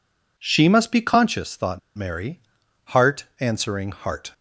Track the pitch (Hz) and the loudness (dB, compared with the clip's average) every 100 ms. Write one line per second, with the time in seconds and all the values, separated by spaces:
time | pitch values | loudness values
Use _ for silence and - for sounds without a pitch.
0 | _ _ _ _ - - 160 220 220 240 | _ _ _ _ -2 2 4 4 2 -2
1 | 226 233 233 - 82 - 95 90 _ 104 | 2 2 2 -2 -8 -6 -6 -6 _ -8
2 | 92 82 107 180 _ _ _ _ - 127 | -6 -6 -8 -12 _ _ _ _ 0 4
3 | 127 143 - _ 127 110 - 101 98 - | 4 2 -16 _ -4 -4 -4 -6 -6 -8
4 | - 78 - _ | -8 -8 -14 _